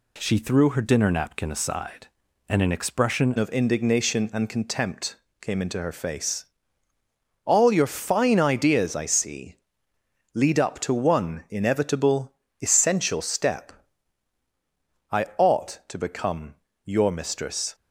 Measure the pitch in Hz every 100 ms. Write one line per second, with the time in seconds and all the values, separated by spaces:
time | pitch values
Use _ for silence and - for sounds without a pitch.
0 | _ - - 107 - 131 143 131 107 123
1 | 101 85 76 - 80 76 - 82 82 -
2 | - _ _ _ - 104 92 85 - -
3 | 120 - 127 120 107 131 123 117 117 117
4 | - 117 107 110 110 117 110 - 110 -
5 | - - _ _ - 95 90 92 85 -
6 | 87 73 - - - _ _ _ _ _
7 | _ _ _ _ - 196 240 196 139 -
8 | - - 247 208 151 127 143 143 87 78
9 | 78 - 80 69 71 - _ _ _ _
10 | _ _ _ 117 143 151 135 - - 123
11 | 143 160 85 82 - 104 107 131 143 143
12 | 139 135 131 _ _ _ - - 160 180
13 | - 80 - - 139 - - - _ _
14 | _ _ _ _ _ _ _ _ _ _
15 | _ 104 104 - 185 123 - - - 92
16 | 90 - 101 82 76 - _ _ - 104
17 | 104 85 78 - 71 - - - _